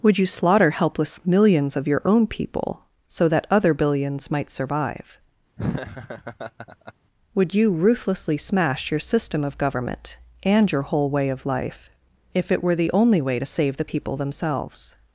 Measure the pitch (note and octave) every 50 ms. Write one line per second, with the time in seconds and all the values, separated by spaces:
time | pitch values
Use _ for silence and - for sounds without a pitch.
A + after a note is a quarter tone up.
0 | - G#3+ G3 G3 F#3+ F3+ - - - E3+ F#3+ G#3+ F#3+ D3+ - - F3+ D#3 - -
1 | D3+ - - - _ F3+ F3 G3 G#3+ G#3+ F#3 D3 C#3+ C#3 - C#3+ C3+ D3 D3 -
2 | - F#3 G#3 A#3 A3 G#3+ - - - - - - - - - - _ _ _ _
3 | _ _ - - F3 D#3+ D#3+ D3+ - _ F#3+ G#3+ G3 F3 D3+ C#3 D#3 D3 D3 C#3
4 | C#3 C#3 C#3 C#3 - - D#3 D3 C3+ - - - C3+ C#3 D3 D3+ D3 A#2+ - -
5 | - - - _ _ _ _ _ _ _ _ - A2 - - C#3 B2+ - - C3
6 | - - A#2 A2+ - A#2+ A#2 _ A#2 A2+ _ _ A2+ - - _ _ - _ _
7 | _ _ _ _ _ _ _ G3 F#3+ D#3+ F3+ G#3 A3+ A3 F3+ D#3 E3+ A3 A#3+ -
8 | - - F#3+ - - - D#3 D3 - - G3+ F#3+ E3+ C#3+ C3+ - - - D#3 D3
9 | - - - A3+ - - - D3+ D3 C#3+ - - D3 C#3 B2+ B2 B2 A2+ - -
10 | - - - - - _ _ _ - F#3+ G3+ A3 G#3+ F#3 - C3+ C#3 - - D3
11 | C#3+ C#3 C#3 C#3+ C#3 C3+ C3 C3 - C#3 C3 C3 - D3 - - - _ _ _
12 | _ _ _ _ _ _ _ F#3 F3 - - - - F3+ F3 D#3+ E3+ - - G3
13 | A#3 A#3+ A3 E3+ C3 C3+ B2+ A#2+ C#3 - - - D3+ C#3 C3+ - D3+ - - D3
14 | - C#3 C3+ C3+ C#3 C#3 C#3+ - - D#3+ C#3+ B2 - - - - - - - _
15 | _ _